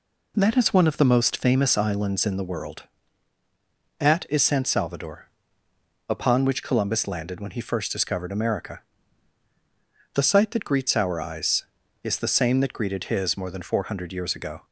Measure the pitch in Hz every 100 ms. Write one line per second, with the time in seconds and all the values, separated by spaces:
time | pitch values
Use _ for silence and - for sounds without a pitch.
0 | _ _ _ - 202 - - 190 165 -
1 | 135 123 120 - 127 131 139 - 107 101
2 | 101 95 107 95 90 85 76 - - _
3 | _ _ _ _ _ _ _ _ _ _
4 | 143 165 - 143 - 143 131 113 87 87
5 | 80 76 - _ _ _ _ _ _ _
6 | - 107 131 123 135 127 - 120 101 110
7 | - 87 85 92 101 104 - 117 - 104
8 | - 92 90 101 113 98 - 82 _ _
9 | _ _ _ _ _ _ _ _ _ _
10 | _ - - 196 214 220 - 139 - 117
11 | 92 85 82 80 - - _ _ _ _
12 | 113 - 113 - 123 127 135 - 101 95
13 | - 104 92 95 92 92 90 104 - 98
14 | 87 92 87 78 80 78 _